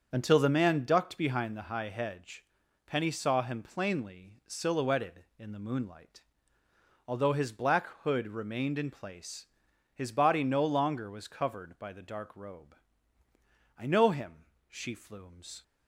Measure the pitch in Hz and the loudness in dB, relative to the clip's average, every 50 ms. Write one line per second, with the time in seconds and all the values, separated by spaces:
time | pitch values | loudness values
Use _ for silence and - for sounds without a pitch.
0 | _ _ - 127 123 - 160 147 135 139 143 156 170 170 160 151 123 117 156 180 | _ _ -4 -2 6 6 6 8 8 6 4 6 4 4 4 2 2 4 4 4
1 | 180 - - - 160 143 127 123 117 110 107 107 101 - 117 117 110 104 98 117 | 4 0 -6 -4 -2 -2 0 -2 -4 -4 -6 -8 -8 -6 -6 -6 -6 -6 -4 -4
2 | 120 110 92 90 92 - - - _ _ _ _ _ _ _ _ _ - - 147 | -6 -6 -6 -10 -16 -18 -20 -20 _ _ _ _ _ _ _ _ _ -4 -2 0
3 | 160 165 151 - - 147 131 127 123 127 123 113 104 - - 180 185 202 196 147 | 0 0 -2 0 2 2 2 2 2 0 -6 -8 -8 -8 -6 -2 0 0 0 -2
4 | 110 98 92 90 92 98 104 _ _ _ - - - 165 170 160 135 131 135 135 | -4 -6 -12 -16 -18 -20 -20 _ _ _ -10 -2 0 0 2 2 2 2 2 2
5 | 113 87 - - - _ _ - 113 107 104 101 101 110 123 131 120 95 85 80 | 0 -6 -10 -18 -20 _ _ -16 -12 -12 -10 -8 -6 -4 -2 -4 -4 -6 -10 -18
6 | - _ _ - _ _ _ _ _ _ _ _ _ _ _ _ _ _ _ _ | -20 _ _ -20 _ _ _ _ _ _ _ _ _ _ _ _ _ _ _ _
7 | _ - 123 120 143 143 143 147 143 120 110 104 117 135 156 175 - - - - | _ -6 0 2 4 4 4 4 0 -2 -4 -2 2 4 4 4 2 -4 -18 -4
8 | - 151 139 123 110 104 104 113 107 104 113 123 135 139 147 147 147 139 - - | -2 0 0 0 0 -4 -6 -6 -6 -4 -4 -2 -2 -2 -2 -4 -4 -6 -8 -10
9 | - 98 90 87 - - - - - _ _ _ _ _ _ _ _ _ _ - | -14 -12 -12 -14 -14 -14 -14 -14 -16 _ _ _ _ _ _ _ _ _ _ -8
10 | 135 120 110 139 143 156 165 160 139 131 131 139 147 156 147 139 139 151 151 123 | -8 -2 2 4 4 4 4 4 2 2 2 2 2 2 2 2 2 2 0 -4
11 | 110 101 101 107 - - - - 143 131 110 101 90 85 87 _ 110 101 92 98 | -6 -10 -10 -12 -14 -16 -6 -4 -4 -4 -4 -6 -14 -14 -14 _ -12 -12 -12 -12
12 | 92 92 110 107 107 101 - 98 101 101 92 82 78 71 71 _ _ _ _ _ | -12 -10 -10 -10 -10 -12 -14 -14 -14 -14 -14 -14 -18 -20 -20 _ _ _ _ _
13 | _ _ _ _ _ _ _ _ _ _ _ _ _ _ _ - 110 135 165 214 | _ _ _ _ _ _ _ _ _ _ _ _ _ _ _ -8 -2 2 6 6
14 | 233 220 170 139 113 87 82 78 - _ _ _ _ _ - - - 127 113 - | 6 6 4 0 -6 -8 -12 -20 -20 _ _ _ _ _ -14 -8 -8 -8 -8 -8
15 | - - 107 98 92 90 87 90 87 - - - _ _ _ _ _ | -12 -16 -16 -16 -16 -16 -20 -18 -16 -16 -16 -16 _ _ _ _ _